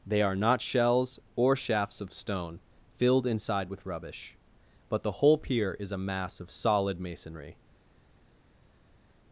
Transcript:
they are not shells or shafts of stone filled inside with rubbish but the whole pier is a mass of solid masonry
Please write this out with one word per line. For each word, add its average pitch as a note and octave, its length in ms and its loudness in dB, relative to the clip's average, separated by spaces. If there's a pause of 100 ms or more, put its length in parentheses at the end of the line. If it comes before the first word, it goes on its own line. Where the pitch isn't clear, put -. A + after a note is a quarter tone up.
they G#2 160 2
are F#3+ 140 2
not F#3+ 260 4
shells B2 580 2 (160)
or C3 200 4
shafts G#2+ 460 -2
of F#2+ 120 -10
stone F2 460 -6 (380)
filled B2+ 300 4
inside G#2 440 -2
with F#2+ 160 -10
rubbish E2 520 -10 (500)
but A2 160 -2
the G2+ 160 -4
whole D3 180 6
pier A2 420 -2
is G2 120 -6
a F#2+ 60 -4
mass F#2+ 420 -6
of F2+ 120 -12
solid G2 480 2
masonry E2 580 -10 (1700)